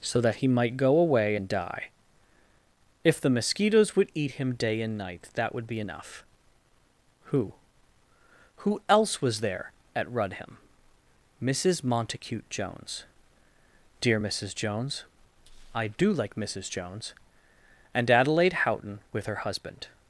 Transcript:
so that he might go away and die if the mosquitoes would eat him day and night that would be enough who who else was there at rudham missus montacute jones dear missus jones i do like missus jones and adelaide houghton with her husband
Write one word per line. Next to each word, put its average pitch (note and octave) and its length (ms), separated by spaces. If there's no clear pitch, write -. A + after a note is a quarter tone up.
so - 180
that A#2 180
he C3+ 100
might A#2+ 300
go C3+ 200
away A#2+ 380
and G2 160
die F#2 400
if D#3+ 160
the D3 100
mosquitoes G#3 680
would G3 160
eat D3 260
him C3 160
day A2+ 260
and A2 160
night F2+ 380
that A#2 180
would A#2 140
be A2+ 140
enough - 440
who B2 240
who G#3 320
else G#3 340
was A2+ 160
there G2+ 340
at G#2+ 160
rudham G#2 480
missus C#3 400
montacute A#2 680
jones - 540
dear A2+ 180
missus G#2 360
jones A2+ 520
i A2+ 140
do F3+ 240
like A#2+ 240
missus G2 320
jones F#2 460
and A#2+ 180
adelaide D#3 540
houghton G2+ 340
with G#2+ 140
her G#2 180
husband - 420